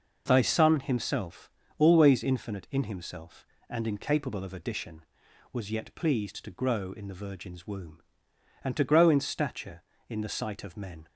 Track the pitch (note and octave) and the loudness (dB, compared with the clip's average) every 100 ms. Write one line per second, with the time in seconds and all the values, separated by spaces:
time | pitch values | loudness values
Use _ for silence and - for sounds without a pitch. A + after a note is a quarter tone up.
0 | _ _ - C3 B2 - D#3 D#3 - B2 | _ _ 2 4 4 4 4 4 0 -2
1 | - C3 F2 - - _ _ _ D#3 E3 | -2 -4 -4 -12 -20 _ _ _ 6 8
2 | D3 B2+ C3+ C3 - G2+ - C#3 A2 F#2 | 8 6 2 -2 -4 -8 -4 -4 -4 -6
3 | - E2+ D#2+ - _ _ _ A#2 A2+ G#2 | -8 -12 -14 -20 _ _ _ -4 -4 -4
4 | - D3 C3+ G2 F#2+ F2+ A#2 A2 - D#2+ | 0 0 0 -4 -6 -6 -6 -6 -10 -16
5 | _ _ _ _ _ A#2+ G2+ A2 - - | _ _ _ _ _ -8 -4 -6 -6 -4
6 | E3 A#2+ G#2 - - F2+ B2+ A2+ F#2 F#2+ | 0 0 -2 -10 -14 -4 -2 0 -4 -8
7 | G2+ F#2 G2+ F#2+ F#2+ F2 - G2 E2+ D#2 | -10 -8 -8 -8 -10 -12 -8 -8 -8 -16
8 | _ _ _ _ _ _ C3 B2+ C#3+ D#3 | _ _ _ _ _ _ -6 -2 2 6
9 | E3+ C#3+ - - C#3 - - E2 _ _ | 6 4 0 -4 -4 -4 -12 -14 _ _
10 | _ A2 G#2+ - A2 G2+ F#2+ G#2 F#2+ E2 | _ -6 -4 -4 -6 -6 -10 -10 -10 -12
11 | D#2+ | -16